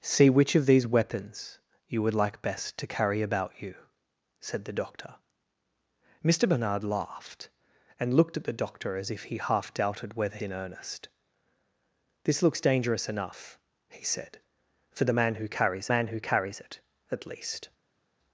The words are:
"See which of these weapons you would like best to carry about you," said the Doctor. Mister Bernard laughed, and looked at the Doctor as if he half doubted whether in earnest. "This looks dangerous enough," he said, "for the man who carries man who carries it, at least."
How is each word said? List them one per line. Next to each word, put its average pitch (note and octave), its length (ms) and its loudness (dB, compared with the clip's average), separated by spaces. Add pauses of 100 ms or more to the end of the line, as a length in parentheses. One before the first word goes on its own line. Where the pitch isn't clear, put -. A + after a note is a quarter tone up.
"See C#3 280 6
which C#3 240 4
of D3+ 100 4
these C3 220 6
weapons A2 720 -2 (280)
you A2+ 140 -2
would G#2+ 140 0
like G#2 260 0
best - 380 -6
to - 80 -8
carry G#2 340 0
about G2+ 400 -4
you," F#2+ 140 -10 (640)
said G#2+ 260 -8
the G#2+ 80 -8
Doctor. - 420 -8 (1080)
Mister E3 240 4
Bernard A2 360 2
laughed, - 680 -6 (500)
and B2 160 0
looked E3 200 6
at D#3 100 -4
the - 80 -2
Doctor G#2+ 440 -4
as G2 140 -4
if G#2 140 -6
he A2+ 120 -6
half G#2 380 0
doubted G#2 400 -2
whether G#2+ 260 -2
in G2 100 -4
earnest. F#2 560 -10 (1160)
"This - 180 0
looks E3 180 2
dangerous A#2+ 480 0
enough," G2+ 520 -8 (280)
he - 160 -20
said, - 360 -8 (500)
"for - 140 0
the A#2+ 100 2
man A#2 220 2
who G#2+ 120 -6
carries G2 400 0
man A#2+ 220 2
who A2+ 120 -6
carries G#2 380 -2
it, - 220 -18 (320)
at A#2+ 140 -6
least." - 420 -12 (640)